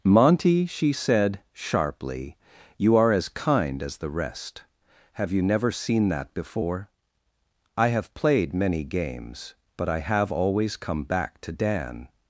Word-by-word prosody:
"Monty," 170 - +6
she 160 -4 0
said, 100 -7 +1
sharply, 65 +1 -4 0.4
"you 110 +3 +4
are 115 0 +6
as 95 -5 +1
kind 70 -1 0
as 70 -1 -6
the 80 - -7
rest. 80 +2 -7 0.5
Have - - -4
you 95 -1 +1
never 110 +5 +2
seen 110 -2 +1
that 75 -6 -5
before? 90 +4 -5 0.9
I 115 +1 +4
have 115 -3 -2
played 145 - +2
many 90 -4 0
games, 65 -7 -7 0.2
but 90 - -4
I 80 -1 0
have 105 +1 0
always 105 +3 0
come 75 -4 -5
back - - -3
to - - -10
Dan. 80 - -4
95 Hz, 145 wpm, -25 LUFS, 80-110 Hz, 0.9 s, Monty